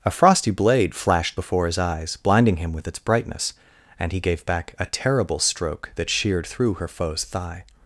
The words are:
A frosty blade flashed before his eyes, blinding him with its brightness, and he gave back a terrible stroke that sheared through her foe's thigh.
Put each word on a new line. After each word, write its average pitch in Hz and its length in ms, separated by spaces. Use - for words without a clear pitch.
A 104 60
frosty 180 400
blade 101 440
flashed 85 400
before 90 320
his 85 120
eyes, 82 380
blinding 101 420
him 82 140
with 78 140
its 82 120
brightness, - 560
and 87 140
he 95 80
gave 87 260
back 87 320
a 104 80
terrible 98 540
stroke - 560
that 82 160
sheared 92 360
through 117 300
her 85 140
foe's 80 360
thigh. 87 400